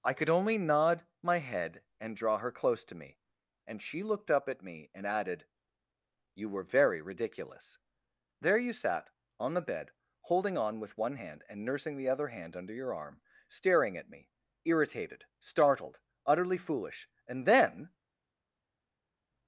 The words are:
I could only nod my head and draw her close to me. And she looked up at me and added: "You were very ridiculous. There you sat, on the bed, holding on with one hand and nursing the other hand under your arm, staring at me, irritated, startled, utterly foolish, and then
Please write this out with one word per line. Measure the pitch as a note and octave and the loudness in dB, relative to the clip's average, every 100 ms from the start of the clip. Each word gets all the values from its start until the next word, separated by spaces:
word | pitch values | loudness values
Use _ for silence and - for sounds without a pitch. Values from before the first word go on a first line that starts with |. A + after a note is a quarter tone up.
I | B2 | -2
could | C3+ D3+ | 0 2
only | E3+ G#3 A3 | 2 2 0
nod | E3 D3 D#3+ E3+ _ _ | 2 4 4 2 _ _
my | F3 F3 | 0 0
head | C3+ G2 E2 E2+ _ _ | 0 -4 -4 -8 _ _
and | A2+ | -10
draw | G#2 A2 G#2+ | -2 0 0
her | A#2+ | -2
close | - C3+ A2+ | 0 0 0
to | - F2 | -4 -12
me. | C#2+ _ _ _ _ _ - | -14 _ _ _ _ _ -14
And | G#2+ | -10
she | - D#3 | -8 -6
looked | G#3+ G#3 G#3 | -4 -4 2
up | C#3+ C3+ | 2 2
at | C3 | -8
me | F#2 D#2+ D2+ | -10 -14 -16
and | F#2+ | -8
added: | G2+ G#2+ F#2 F2 - _ _ _ _ _ _ _ _ | -2 -2 -2 -6 -10 _ _ _ _ _ _ _ _
"You | - G#2+ | -10 -6
were | G2 F2+ C3 | -6 2 4
very | C#3 E2+ | 4 2
ridiculous. | E2 F#2+ A2+ - - - - - _ _ _ _ _ _ | -8 -6 -6 -6 -12 -12 -16 -18 _ _ _ _ _ _
There | D#3 G#3+ | 2 2
you | B3 | 0
sat, | - G#2 E2 - _ _ _ | -2 -2 -2 -4 _ _ _
on | A#2+ | -2
the | F3 | -2
bed, | D3+ E2+ D2 _ _ _ | -4 -6 -8 _ _ _
holding | - F3 G3 E3+ | 0 0 2 0
on | G#2+ A2 | -2 -2
with | G#2 - | -8 -2
one | A2+ | -4
hand | C#3 F2+ D2+ - | -4 -12 -14 -14
and | G#2 | -6
nursing | A2+ C#3+ D#3+ C#3+ | -4 -4 -4 -4
the | C3 | -2
other | C3 C#3+ | 0 -2
hand | A2+ E2+ | -6 -10
under | F2+ F#2 | -10 -8
your | A2+ C3 | -8 -6
arm, | F2+ D2 C#2+ _ _ _ | -6 -8 -14 _ _ _
staring | - F#3 F3 A#2 F2 | -2 4 4 4 -2
at | - | -12
me, | C#2+ _ _ _ _ | -20 _ _ _ _
irritated, | D#3+ E3 D3 A#2 E2 - - _ | 2 4 4 0 -6 -8 -20 _
startled, | - - D3 C3+ D2 - _ _ - | -4 4 6 4 -2 -16 _ _ 2
utterly | D#3 F3+ F3+ | 4 4 -2
foolish, | F3+ C3+ D#2+ - - _ - | 0 -2 -4 -10 -18 _ -10
and | B2+ | -2
then | C3 B3+ D3 F#2 D#3 _ _ _ _ _ _ _ _ _ _ _ _ _ _ _ | 6 6 6 0 -18 _ _ _ _ _ _ _ _ _ _ _ _ _ _ _